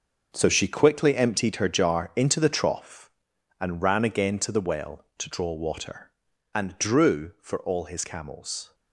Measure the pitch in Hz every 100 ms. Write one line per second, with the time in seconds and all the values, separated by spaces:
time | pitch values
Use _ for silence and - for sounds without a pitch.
0 | _ _ _ - 95 - 98 - 151 151
1 | 151 127 120 101 117 - 95 - 87 85
2 | 87 - 135 160 156 - 82 - - -
3 | - _ _ _ _ _ 92 85 95 101
4 | 113 101 98 101 - 107 90 76 73 73
5 | _ _ - - 87 80 80 76 - -
6 | - _ _ _ _ 107 95 - 104 127
7 | 160 76 82 _ - - - 90 85 85
8 | - 85 73 65 - - - _ _